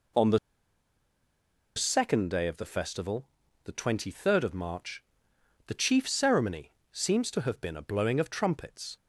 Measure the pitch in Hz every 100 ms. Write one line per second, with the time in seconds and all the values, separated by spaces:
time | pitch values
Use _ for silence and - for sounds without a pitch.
0 | _ 120 110 107 _ _ _ _ _ _
1 | _ _ _ _ _ _ _ - - -
2 | 247 117 90 90 85 80 95 98 82 -
3 | 90 113 - _ _ _ - - 123 113
4 | 98 - 196 202 117 92 87 87 - -
5 | _ _ _ _ _ _ - - - 262
6 | - - 277 208 107 82 - _ _ -
7 | - 214 240 - 127 107 87 78 73 101
8 | 110 131 160 - 196 147 - - - -